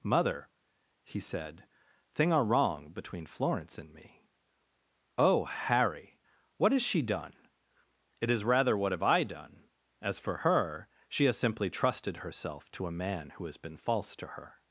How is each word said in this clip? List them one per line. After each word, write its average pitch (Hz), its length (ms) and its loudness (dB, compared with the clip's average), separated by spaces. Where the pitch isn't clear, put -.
"Mother," 101 460 0
he - 160 -6
said, 80 480 -8
"thing 165 200 2
are 143 100 4
wrong 104 460 2
between 87 360 -8
Florence 90 520 -4
and 78 160 -12
me." - 340 -20
"Oh, 143 280 4
Harry; 107 760 0
what 196 140 4
has 269 100 2
she - 200 0
done?" 92 320 -4
"It 120 120 0
is 113 120 2
rather 123 320 4
what 98 160 2
have 90 120 -2
I 151 200 4
done! 76 400 -10
As 101 180 -4
for 90 180 -4
her, 95 500 0
she - 180 2
has 123 120 2
simply 110 320 0
trusted 104 480 -2
herself 76 540 -10
to 95 160 -4
a 85 40 -4
man 85 400 -4
who - 140 -10
has 78 120 -10
been 80 200 -12
false 110 400 -2
to 87 100 -10
her." - 320 -14